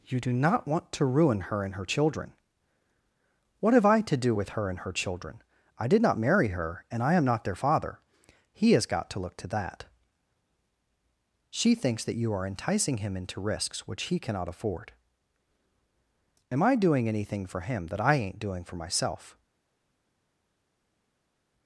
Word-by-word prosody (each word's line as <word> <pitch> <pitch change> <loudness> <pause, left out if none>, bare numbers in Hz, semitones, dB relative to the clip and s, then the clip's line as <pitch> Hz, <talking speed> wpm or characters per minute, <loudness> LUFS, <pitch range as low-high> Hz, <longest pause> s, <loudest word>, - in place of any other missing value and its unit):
"You 125 +5 -3
do 125 0 -2
not 145 +5 +2
want 160 +4 -2
to 150 - +1
ruin 130 - +4
her 100 +3 -4
and 95 -1 -7
her 95 -1 -8
children!" 145 - 0 1.3
"What 220 +4 +4
have 245 -4 +8
I 215 +2 +7
to 160 -8 -1
do 125 -2 +1
with 100 -2 -3
her 105 -3 -4
and 90 -1 -7
her 95 - -8
children? 90 -1 -5 0.3
I - - -3
did 215 +4 +5
not 225 - +4
marry 110 0 +4
her, 85 -1 -6
and 115 0 -4
I 155 +7 +3
am 180 -6 +5
not 120 -2 +1
their 100 -4 -4
father. 90 - 0 0.5
He 225 +1 +4
has - - +6
got - - -4
to - - -7
look - - -8
to - - -11
that." - - -6 1.6
"She 235 0 +3
thinks 120 - -2
that - - -4
you 115 -1 -2
are 95 -2 -3
enticing 140 - -1
him 100 -2 -6
into 95 +1 -9
risks 105 -1 -3
which - - -6
he 180 - -2
cannot 100 - -5
afford." 85 - -7 1.6
"Am 125 - 0
I 255 +3 +6
doing 155 - +3
anything 105 -2 -4
for 95 0 -8
him 95 -3 -5
that - - -5
I 150 +3 +5
ain't 100 -7 -4
doing 95 -4 -6
for 90 - -15
myself! 80 -1 -3
115 Hz, 175 wpm, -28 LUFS, 95-150 Hz, 1.6 s, have